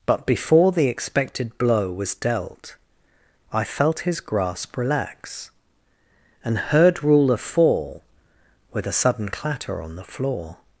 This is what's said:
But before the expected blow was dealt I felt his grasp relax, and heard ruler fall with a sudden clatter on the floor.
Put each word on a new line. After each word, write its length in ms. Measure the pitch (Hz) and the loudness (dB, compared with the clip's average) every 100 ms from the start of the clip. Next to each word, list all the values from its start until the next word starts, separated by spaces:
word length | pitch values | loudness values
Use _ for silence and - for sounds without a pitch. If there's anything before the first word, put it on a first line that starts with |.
But 200 | - 107 | 0 0
before 460 | - 120 - 160 190 | 2 -2 4 6 6
the 160 | 180 135 | 2 0
expected 680 | 117 - - 135 - 117 _ | 0 -2 -2 -2 -6 -8 _
blow 340 | 120 110 95 | 2 2 0
was 240 | 90 101 | -4 -6
dealt 600 | - 120 113 - - - - _ _ _ _ _ _ _ | -4 -2 -2 -6 -14 -20 -20 _ _ _ _ _ _ _
I 100 | 110 | -4
felt 380 | 110 - 147 160 | -4 0 0 2
his 200 | 180 165 | -4 -6
grasp 560 | - 107 90 90 - - | -2 -2 0 -4 -10 -4
relax, 760 | 123 143 - - - - - _ _ _ _ _ _ _ _ _ | -2 -2 -4 -10 -16 -16 -16 _ _ _ _ _ _ _ _ _
and 140 | 117 113 | -4 -4
heard 460 | - 151 180 175 | 2 4 4 4
ruler 340 | 147 147 139 117 | 4 4 4 0
fall 640 | - - 160 95 71 76 _ _ _ _ _ _ _ | 0 2 4 2 -2 -12 _ _ _ _ _ _ _
with 160 | 113 101 | -6 -4
a 60 | |
sudden 360 | - 131 110 104 | 0 0 0 -6
clatter 520 | - 151 135 - 90 | -6 -6 -6 -6 -8
on 160 | 80 85 | -8 -12
the 60 | |
floor. 540 | - - 135 113 80 87 _ _ | -14 -6 -4 -4 -8 -14 _ _